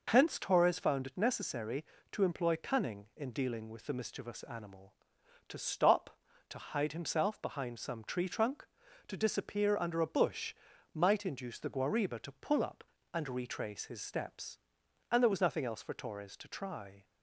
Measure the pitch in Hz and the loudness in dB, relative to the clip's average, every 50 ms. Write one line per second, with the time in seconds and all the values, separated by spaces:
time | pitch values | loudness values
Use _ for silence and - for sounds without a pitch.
0 | _ - - 240 294 330 - - - - 190 175 175 175 170 - - 160 143 135 | _ 6 6 6 6 6 0 -6 2 4 6 6 6 6 4 2 0 2 2 2
1 | 131 135 _ - 196 254 247 - 202 - - 123 110 110 120 147 - _ - - | -2 -4 _ 0 0 0 2 0 -4 -4 -4 -4 -2 -2 -2 -4 -4 _ -20 -20
2 | _ _ - - 196 180 165 - 170 170 165 160 - - 269 269 185 120 104 101 | _ _ 0 2 2 2 2 2 2 2 2 0 0 0 0 2 2 0 -4 -8
3 | 101 _ _ - 147 131 110 135 131 127 117 113 110 110 110 110 - - 135 123 | -12 _ _ -8 -8 -4 -2 0 0 0 -2 -4 -6 -8 -10 -8 -6 -4 -4 -4
4 | 127 - - - 117 117 113 - - 139 127 113 107 101 98 95 95 98 _ _ | -4 -6 -8 -10 -10 -10 -10 -10 -10 -10 -10 -10 -10 -12 -14 -16 -18 -20 _ _
5 | _ _ _ _ _ _ _ _ _ _ - 139 - - - - 143 160 - - | _ _ _ _ _ _ _ _ _ _ -10 -6 -4 -4 0 4 6 6 6 6
6 | - - - _ _ _ _ - _ _ - 127 - - - 143 147 151 156 165 | 2 -10 -20 _ _ _ _ -20 _ _ -12 -12 -12 -4 0 0 0 0 0 -4
7 | 165 - - 160 160 208 214 - - 127 - 143 131 120 120 113 - - 123 113 | -4 -2 0 2 0 0 -2 -4 -8 -6 -4 -4 -4 -4 -6 -6 -6 -6 -6 -6
8 | 107 - - 170 185 180 - - 220 254 285 - - _ _ _ _ - - - | -6 -4 -2 -2 -2 -2 2 2 2 0 0 -6 -14 _ _ _ _ -20 -20 -20
9 | _ - 202 156 220 214 - - - - - 208 208 202 208 - 175 170 160 165 | _ -10 -4 0 0 0 0 -2 -4 -2 -2 0 2 2 2 2 0 0 2 2
10 | 165 160 - 294 208 113 - - - - - _ - - - - _ _ _ 156 | 2 2 4 4 4 4 2 -6 -8 -8 -10 _ -20 -20 -20 -20 _ _ _ 4
11 | 165 190 214 202 - 185 139 - 131 120 113 - - 135 - 135 131 143 185 233 | 4 4 4 4 0 -4 -4 -4 -6 -8 -8 -6 -6 -4 0 0 0 2 2 0
12 | 220 117 120 113 - - - _ - - 294 269 160 104 - _ - _ _ _ | 0 0 -2 -6 -8 -12 -16 _ 0 0 2 2 2 -2 -4 _ -20 _ _ _
13 | _ _ - 170 151 135 123 127 123 113 - - 120 107 104 - - - 123 107 | _ _ -4 -4 -2 -2 -2 -4 -4 -4 -4 -4 -4 -4 -4 -8 -10 -10 -10 -10
14 | - - - 156 110 95 _ - - - - _ _ _ _ _ _ _ _ _ | -10 -6 -4 -4 -4 -4 _ -12 -12 -12 -12 _ _ _ _ _ _ _ _ _
15 | _ _ 226 247 254 226 196 - 190 151 - 170 135 120 110 - - - 143 - | _ _ 2 4 4 4 4 4 2 2 2 0 -2 -2 -4 -4 -6 -8 -8 -6
16 | - 120 104 101 101 98 - _ - - - - 196 196 175 120 101 98 98 101 | -6 -6 -6 -6 -8 -10 -12 _ -14 -14 -10 -8 -8 -8 -6 -8 -10 -12 -16 -20
17 | _ _ _ _ | _ _ _ _